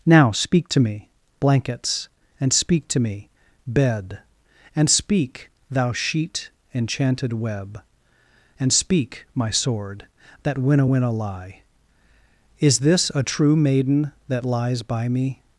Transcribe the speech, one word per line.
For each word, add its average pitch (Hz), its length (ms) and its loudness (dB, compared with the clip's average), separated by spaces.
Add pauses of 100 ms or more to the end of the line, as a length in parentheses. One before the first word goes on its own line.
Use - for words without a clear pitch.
"Now 156 260 8
speak - 380 0
to - 100 2
me, 107 300 0 (300)
blankets, 135 680 -2 (300)
and 131 120 0
speak - 360 0
to - 120 -2
me, 107 300 -4 (360)
bed, 113 540 -2 (540)
And 151 140 4
speak, - 640 -2 (200)
thou 127 220 0
sheet, - 580 -6 (220)
enchanted 127 640 -2
web; 107 480 -8 (760)
And 135 140 0
speak, - 600 -2
my 117 160 -2
sword, 101 560 -6 (380)
that 139 120 -2
winna 135 300 2
winna 127 280 2
lie, 95 520 -8 (960)
Is 139 220 2
this 165 340 2
a 139 80 0
true 151 320 2
maiden 139 560 2 (160)
that 127 160 -4
lies 123 400 -2
by 117 240 -4
me?" 127 320 -4 (200)